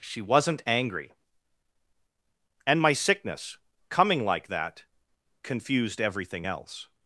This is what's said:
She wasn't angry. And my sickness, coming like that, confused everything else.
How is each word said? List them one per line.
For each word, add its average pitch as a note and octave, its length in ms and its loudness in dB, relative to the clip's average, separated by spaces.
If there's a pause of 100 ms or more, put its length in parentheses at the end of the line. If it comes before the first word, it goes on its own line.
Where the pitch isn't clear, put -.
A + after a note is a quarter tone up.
She - 180 -12
wasn't C#3 460 2
angry. A#2 480 -2 (1500)
And D3+ 160 4
my D#3 100 6
sickness, - 640 -2 (320)
coming F3 360 2
like F2 240 0
that, E2 360 -6 (600)
confused A#2+ 560 -2
everything F#2+ 480 -4
else. - 420 -10 (180)